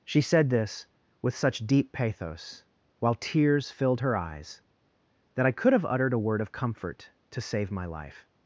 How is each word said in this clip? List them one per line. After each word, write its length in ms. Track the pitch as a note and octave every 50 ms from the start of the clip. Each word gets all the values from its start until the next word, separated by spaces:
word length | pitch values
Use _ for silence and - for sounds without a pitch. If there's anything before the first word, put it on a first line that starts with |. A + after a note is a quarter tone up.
| _
She 160 | - - D3+
said 280 | C#3+ - - E3 D3+ C3
this 380 | B2 A#2 A2 G2 - - - _ _ _ _ _ _ _
with 140 | - B2 -
such 320 | - - C3+ - - A2+
deep 260 | G#2+ C#3 C#3 C3+ -
pathos, 720 | - - B2+ A2 G#2 _ F#2+ E2 D#2+ E2+ - - - - _ _ _ _ _ _ _ _
while 160 | A#2 A#2 A#2+
tears 560 | - - - - D#3 D3 D3 C#3+ D3 C3 -
filled 300 | - - C3+ B2+ B2+ A#2+
her 160 | B2+ C3+ A#2
eyes, 460 | G2 E2+ E2 D#2 D2 D2 - - _ _ _ _ _ _ _ _ _ _ _ _ _ _ _ _
that 100 | B2+ B2+
I 60 | C3
could 220 | B2 - - B3+ C#4
have 120 | A3+ E3
uttered 280 | - B2+ B2+ C3 C3 B2
a 60 | A#2
word 220 | G#2 A2 A2 G#2+
of 100 | A2 -
comfort 600 | - - - A#2 A2 - - E2+ - - - - _ _ _ _
to 100 | - -
save 300 | A2+ - - G#2+ G#2 F#2
my 140 | G2+ F#2+ F2+
life. 420 | E2+ D#2+ D#2 D2+ C#2+ - - _ _ _ _ _